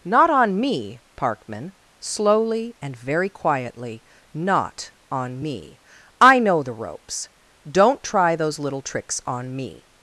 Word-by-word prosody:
"Not 310 - +5
on 235 -9 +3
me, 220 - -4 0.2
Parkman," 125 - -6 0.3
slowly 225 +2 0
and 140 -3 -11
very 150 +10 -2
quietly 120 - -5 0.3
"not 180 +4 -2 0.2
on 130 +2 -6
me. 150 -5 -10 0.4
I 255 +1 +11
know 185 -9 +2
the 125 -2 -9
ropes. 115 0 -9 0.4
Don't 200 - +4
try 175 -6 +1
those 155 -1 -3
little 135 -1 -6
tricks - - -5
on 125 +1 -7
me. 130 -4 -12
160 Hz, 130 wpm, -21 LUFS, 130-210 Hz, 0.4 s, I